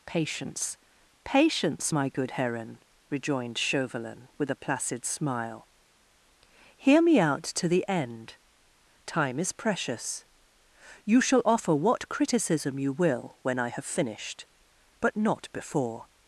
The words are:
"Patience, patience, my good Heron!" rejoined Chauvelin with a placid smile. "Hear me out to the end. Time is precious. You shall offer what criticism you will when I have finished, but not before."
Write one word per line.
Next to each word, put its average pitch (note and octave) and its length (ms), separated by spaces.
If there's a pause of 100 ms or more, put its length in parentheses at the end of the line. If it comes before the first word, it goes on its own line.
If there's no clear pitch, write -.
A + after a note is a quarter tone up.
"Patience, - 720 (460)
patience, C4+ 720
my C#3 180
good C3 220
Heron!" A#2 520 (260)
rejoined B2+ 480
Chauvelin A#2+ 800
with C#3+ 140
a C3 40
placid B2+ 500
smile. A#2 600 (1080)
"Hear D4 260
me E4+ 180
out D#3+ 240
to - 240
the F3 200
end. A#2 500 (680)
Time C#3 340
is F3 140
precious. - 720 (800)
You A#3 160
shall B3+ 240
offer F3 300
what D#3+ 340
criticism D#3 680
you C#3 140
will C3+ 500
when B2+ 160
I A#2+ 100
have - 160
finished, - 600 (540)
but - 160
not G#3+ 360
before." A#2+ 560 (200)